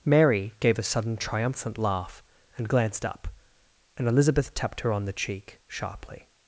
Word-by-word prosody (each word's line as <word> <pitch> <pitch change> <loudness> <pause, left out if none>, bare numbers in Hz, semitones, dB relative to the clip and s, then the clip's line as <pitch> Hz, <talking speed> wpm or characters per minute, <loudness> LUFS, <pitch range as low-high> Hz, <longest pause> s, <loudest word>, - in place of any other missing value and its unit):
Mary 130 -9 +5
gave 115 -1 +4
a - - -2
sudden 115 +2 0
triumphant 115 +1 -3
laugh, 95 -4 -3 0.3
and 115 -4 -5
glanced 110 -4 +1
up, 85 - -6 0.7
and 125 - -2
Elizabeth 145 +3 +4
tapped - - -4
her 115 -3 +1
on 100 -1 -2
the 100 - -5
cheek 100 0 -6
sharply. - - -10
115 Hz, 160 wpm, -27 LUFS, 100-125 Hz, 0.7 s, Mary